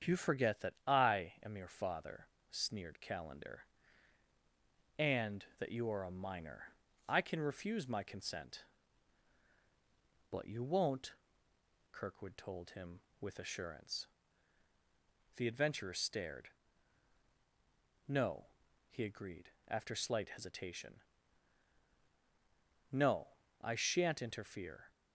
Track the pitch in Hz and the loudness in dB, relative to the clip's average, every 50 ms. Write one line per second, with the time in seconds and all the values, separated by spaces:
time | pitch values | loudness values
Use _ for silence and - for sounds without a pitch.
0 | - - 180 - - - 151 127 127 110 104 - - 92 - - _ 131 139 135 | 4 2 2 2 4 2 4 6 6 4 4 2 -2 -4 -4 -2 _ 6 8 10
1 | 127 117 104 98 85 - - - - 104 107 98 90 87 - - 101 92 87 80 | 10 10 8 6 2 -2 -8 -10 -10 -6 -6 -6 -6 -8 -4 -2 -2 0 0 -2
2 | - - - - - - _ _ _ _ - - - - 113 104 87 80 73 - | -6 -8 -10 -10 -14 -20 _ _ _ _ -4 -4 -2 -2 -2 -4 -4 -6 -10 -12
3 | - - 107 87 82 78 67 73 - - - - - _ _ _ _ - - - | -6 -4 -4 -4 -4 -6 -8 -8 -8 -10 -10 -10 -14 _ _ _ _ -20 -20 -20
4 | - - _ _ _ _ _ _ _ _ _ _ _ _ _ _ _ _ _ - | -20 -20 _ _ _ _ _ _ _ _ _ _ _ _ _ _ _ _ _ 2
5 | 151 147 135 120 113 107 101 98 - - - - - - 101 120 120 110 107 98 | 4 4 4 4 2 0 -2 -6 -8 -12 -8 -6 -6 -4 -2 0 0 0 0 0
6 | 95 90 92 92 95 95 95 87 80 71 60 50 - - - _ _ _ _ _ | -2 -4 -4 -4 -4 -4 -4 -6 -6 -10 -10 -12 -14 -16 -18 _ _ _ _ _
7 | _ - 139 175 180 - - 160 151 143 135 - - 202 226 220 143 127 117 101 | _ 2 2 2 2 2 0 2 2 0 0 -2 -4 -2 -2 -2 -2 0 -2 -2
8 | 95 - - 98 - - - 82 71 62 - - - - _ _ _ _ _ _ | -2 -4 -8 -8 -6 -6 -6 -6 -8 -8 -12 -14 -14 -18 _ _ _ _ _ _
9 | _ _ _ _ _ _ _ _ _ _ _ _ _ _ _ _ _ _ _ _ | _ _ _ _ _ _ _ _ _ _ _ _ _ _ _ _ _ _ _ _
10 | _ _ _ _ _ _ 92 95 - - 101 117 123 135 165 196 180 147 135 131 | _ _ _ _ _ _ -6 -4 -4 -4 -4 -4 -2 2 4 6 6 4 4 0
11 | - - - - _ _ _ _ _ _ _ _ _ _ _ _ _ _ - - | -4 -12 -14 -18 _ _ _ _ _ _ _ _ _ _ _ _ _ _ -8 -6
12 | - 98 - - 104 95 98 - - 104 92 90 87 - - 95 92 87 87 92 | -6 -6 -6 -8 -10 -10 -10 -8 -8 -6 -6 -6 -8 -8 -10 -10 -8 -8 -10 -12
13 | _ _ _ _ 104 98 - - 90 - - - 90 85 78 - - - - - | _ _ _ _ -8 -6 -6 -6 -8 -6 -4 -4 -4 -6 -6 -12 -10 -8 -8 -8
14 | - - _ _ _ _ _ _ _ _ _ _ _ _ _ _ _ _ _ _ | -8 -10 _ _ _ _ _ _ _ _ _ _ _ _ _ _ _ _ _ _
15 | _ _ _ _ _ _ - - 123 117 117 123 147 156 147 - 104 92 90 - | _ _ _ _ _ _ -4 0 0 0 2 2 2 2 2 -2 -6 -4 -2 -2
16 | - - - 110 90 78 71 62 - - - _ _ _ _ _ _ _ _ _ | -4 -2 -2 -2 -4 -4 -6 -10 -12 -16 -20 _ _ _ _ _ _ _ _ _
17 | _ _ _ _ _ _ _ _ _ _ _ _ _ _ _ _ _ _ _ _ | _ _ _ _ _ _ _ _ _ _ _ _ _ _ _ _ _ _ _ _
18 | _ - 139 139 123 98 76 52 - - - _ - _ _ _ _ _ - - | _ 2 4 4 4 4 2 -2 -10 -16 -20 _ -20 _ _ _ _ _ -4 -2
19 | 113 104 101 - 104 95 85 - - - - _ _ - - 110 - - 117 - | -2 -2 -2 -6 -8 -8 -8 -10 -14 -18 -20 _ _ -2 -2 -2 -2 -2 -4 -4
20 | - - 120 110 95 - - - - 92 - - 95 90 85 - - - - - | 0 2 2 2 2 -2 -8 -10 -10 -10 -8 -6 -8 -6 -6 -8 -10 -10 -14 -18
21 | - _ _ _ _ _ _ _ _ _ _ _ _ _ _ - _ _ _ _ | -20 _ _ _ _ _ _ _ _ _ _ _ _ _ _ -20 _ _ _ _
22 | _ _ _ _ _ _ _ _ _ _ _ _ _ _ _ _ _ _ 127 135 | _ _ _ _ _ _ _ _ _ _ _ _ _ _ _ _ _ _ 2 6
23 | 143 135 104 82 - - - _ _ _ _ _ - 110 117 110 - - - 180 | 6 6 6 4 0 -10 -20 _ _ _ _ _ -2 -2 0 2 2 4 4 4
24 | 175 170 151 - 123 113 - - 104 - - 104 90 82 64 50 - - _ _ | 4 4 2 0 -4 -6 -6 -8 -8 -8 -8 -8 -8 -8 -8 -12 -16 -20 _ _
25 | _ _ | _ _